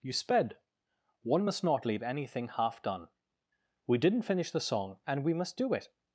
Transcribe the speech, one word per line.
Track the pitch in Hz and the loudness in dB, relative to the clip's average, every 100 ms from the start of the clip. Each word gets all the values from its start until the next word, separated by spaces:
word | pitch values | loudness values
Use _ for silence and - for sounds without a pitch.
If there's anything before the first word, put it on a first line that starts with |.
You | 127 | -4
sped | 123 - 247 202 - _ _ _ _ _ _ | -6 2 2 2 -6 _ _ _ _ _ _
one | 117 160 | 2 2
must | 202 190 | 2 2
not | 175 135 | 2 2
leave | 120 104 | 2 -2
anything | 117 139 131 131 120 | -2 -4 -4 -6 -6
half | - 113 - | 0 -2 0
done. | 110 92 82 _ _ _ _ _ _ _ - | -4 -6 -8 _ _ _ _ _ _ _ 0
We | 123 | 4
didn't | 156 233 | 4 2
finish | - 190 165 | 0 0 0
the | - | -2
song | - 110 95 95 - | -2 -2 -2 -8 -4
and | 139 | -2
we | 147 | 0
must | 165 180 - | -2 -4 -4
do | 262 | -2
it." | 131 - _ _ | -2 -6 _ _